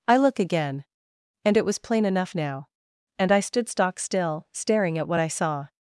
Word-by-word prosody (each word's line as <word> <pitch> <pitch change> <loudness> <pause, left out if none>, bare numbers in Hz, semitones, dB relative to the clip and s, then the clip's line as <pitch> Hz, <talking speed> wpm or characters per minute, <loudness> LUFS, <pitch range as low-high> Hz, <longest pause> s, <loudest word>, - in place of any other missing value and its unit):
I 235 +1 +8
look 270 -3 +3
again, 150 -7 -1 0.6
and 210 +1 +5
it 220 - +4
was 205 +1 -1
plain 225 -2 +1
enough 185 -1 -1
now; 145 -4 -5 0.5
and 190 0 +2
I 200 - +7
stood 240 +4 -2
stock 185 -2 0
still, 170 -4 -2
staring 200 -7 0
at 155 - -3
what 170 0 0
I 160 -1 +1
saw. 150 -2 -3
185 Hz, 190 wpm, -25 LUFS, 155-210 Hz, 0.6 s, I